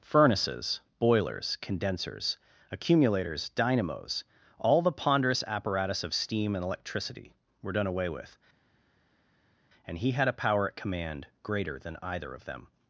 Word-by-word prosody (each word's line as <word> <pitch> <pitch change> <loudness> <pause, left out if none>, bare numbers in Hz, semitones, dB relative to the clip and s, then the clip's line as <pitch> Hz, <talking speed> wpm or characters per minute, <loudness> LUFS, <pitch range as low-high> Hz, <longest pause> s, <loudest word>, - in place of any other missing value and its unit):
Furnaces, 120 - +4 0.2
boilers, 115 -4 +3
condensers, 95 -1 -2 0.3
accumulators, 100 - +3
dynamos 125 0 0 0.3
all - - +5
the 180 - +4
ponderous 135 -5 +3
apparatus 100 -2 -1
of 85 -3 -5
steam 105 0 0
and 90 - -4
electricity 90 - -6 0.3
were - - -5
done 105 -1 0
away 90 -1 -1
with, 80 - -11 1.5
and 85 - -8
he 125 +8 +1
had 135 +1 +2
a 125 - +3
power 105 -4 +2
at - - -10
command 85 -7 -6 0.2
greater 100 -10 -3
than 80 +3 -11
either 90 -1 -6
of - - -20
them. - - -10
100 Hz, 135 wpm, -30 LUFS, 90-120 Hz, 1.5 s, all